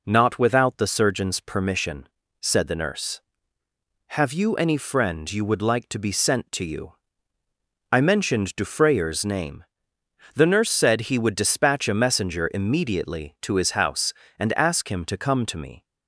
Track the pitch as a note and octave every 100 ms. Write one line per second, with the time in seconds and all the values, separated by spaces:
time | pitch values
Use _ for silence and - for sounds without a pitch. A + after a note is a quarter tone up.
0 | - A2 A#2+ - A#2+ C3 C3 - G2+ -
1 | G#2 F#2+ F#2+ - - G2+ F#2+ F#2 - C#2+
2 | - _ _ _ - G#2+ E2+ E2 D#2 -
3 | - - _ _ _ _ _ _ _ _
4 | _ - C#3 D#3 G#3+ - E3 D3 - C3+
5 | G#2 D#2+ D#2 G#2 G#2 G#2 G#2+ B2 - G#2+
6 | G2+ - - B2+ - - F2 D2 C#2+ _
7 | _ _ _ _ _ _ _ _ _ B2+
8 | D3+ G#3 - A#2 F#2+ - G2+ - D#3 B2
9 | D#2+ D#2 G#2 G2 D2+ D2+ _ _ _ _
10 | _ _ - B2 E3 G3+ A3+ - C3+ A2+
11 | A2+ B2+ A2 G2+ G2+ - D3 C#3 - G#2
12 | B2 - F#2+ E2+ E2 G2 G2 D3+ D3+ F2+
13 | - D#2+ D2 _ - F#2+ E2+ G#2+ E2 C2+
14 | - - - - G#2+ - D#3+ E3+ - F#2
15 | F2 G2 C#3 C3+ A2+ E2+ C2 B1 _ _